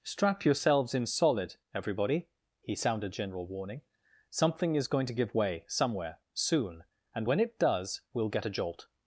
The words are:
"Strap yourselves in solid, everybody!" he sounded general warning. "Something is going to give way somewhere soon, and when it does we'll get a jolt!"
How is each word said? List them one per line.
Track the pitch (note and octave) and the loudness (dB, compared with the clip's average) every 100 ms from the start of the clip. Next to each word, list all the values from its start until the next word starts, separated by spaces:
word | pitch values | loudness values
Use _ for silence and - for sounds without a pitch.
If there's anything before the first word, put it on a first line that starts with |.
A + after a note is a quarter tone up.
"Strap | - - G3+ F#3+ | -12 0 2 4
yourselves | D3 C#3 D#3+ C#3+ B2+ | 2 4 4 4 4
in | C3 | 0
solid, | A#2 - D#3+ A#2 F2+ - _ | -2 2 2 2 -2 -8 _
everybody!" | G#2 G#2 F#2+ G#2 D#3+ - _ _ _ | -6 -4 -2 0 0 -4 _ _ _
he | - | -6
sounded | G#2 B2 A2 G2 | -2 0 0 -4
general | F#2 G2 F#2 F2+ | -4 -6 -6 -6
warning. | F#2+ F#2+ B2+ _ _ _ _ _ | -8 -8 -10 _ _ _ _ _
"Something | - E3 D#3+ E3+ | 0 0 0 0
is | D3+ C3 | 0 0
going | C#3 B2+ | -2 0
to | |
give | A#2 A#2 | -2 0
way | A2+ G2+ E2+ - | 2 0 -2 -6
somewhere | - C3+ G2+ E2 E2 _ | -2 0 0 -6 -10 _
soon, | - - D#3+ G2 E2 - _ _ | -6 0 0 0 -6 -18 _ _
and | A#2 | -4
when | A2 D#3 | 0 2
it | A3+ _ | 0 _
does | D3+ F#2+ F#2+ - _ | 2 2 -2 -10 _
we'll | B2 G#2+ | -2 0
get | G#2+ G#2 | 0 -2
a | |
jolt!" | G2 F2+ E2+ - _ | -2 -4 -6 -18 _